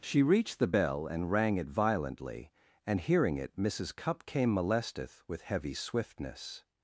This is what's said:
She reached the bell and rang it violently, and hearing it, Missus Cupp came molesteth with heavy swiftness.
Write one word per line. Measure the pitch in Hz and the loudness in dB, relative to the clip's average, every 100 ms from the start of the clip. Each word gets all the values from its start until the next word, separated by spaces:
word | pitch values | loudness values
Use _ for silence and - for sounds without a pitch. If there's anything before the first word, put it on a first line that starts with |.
She | - 147 | 2 4
reached | 139 208 220 - | 6 4 2 0
the | 104 | 2
bell | 98 80 71 78 | 4 2 0 -2
and | 82 87 | -2 0
rang | 104 110 98 | 2 2 2
it | 76 | 0
violently, | 73 107 101 71 62 64 57 71 _ _ _ - | 2 2 2 -2 -6 -10 -10 -14 _ _ _ -2
and | 98 | -2
hearing | 110 175 110 69 | 2 2 2 0
it, | 67 - | -6 -2
Missus | 101 - 90 | -2 -2 -8
Cupp | - - 165 - | -6 -6 -6 -4
came | 143 123 | 0 2
molesteth | 98 90 113 110 - 65 - - | 2 2 0 -2 -8 -10 -12 -10
with | 85 | -10
heavy | - 95 73 | -4 -4 -4
swiftness. | 67 - 117 113 - 67 - - - _ _ | -8 -4 -4 -4 -8 -10 -10 -14 -16 _ _